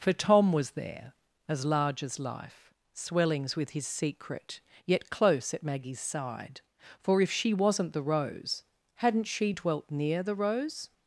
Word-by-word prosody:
For 190 - +3
Tom 205 +2 +7
was 145 -6 +1
there, - - -10 0.3
as 150 -4 -2
large 145 -2 +1
as 135 -4 -5
life, 130 -4 -10 0.2
swellings 160 -6 0
with 155 -4 -3
his 150 -4 -5
secret, 150 +2 -5 0.3
yet 180 0 +1
close 190 - +3
at - - -6
Maggie's 135 -4 -6
side, 125 -8 -6 0.4
for 190 0 +4
if 190 - +4
she 230 -2 +1
wasn't 195 -3 +2
the 150 - -3
rose, 150 -3 -2 0.3
hadn't 225 -2 +2
she 210 0 0
dwelt 170 -6 -2
near 150 +4 -1
the 205 +2 -2
rose 235 +10 -2
155 Hz, 155 wpm, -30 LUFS, 145-200 Hz, 0.4 s, Tom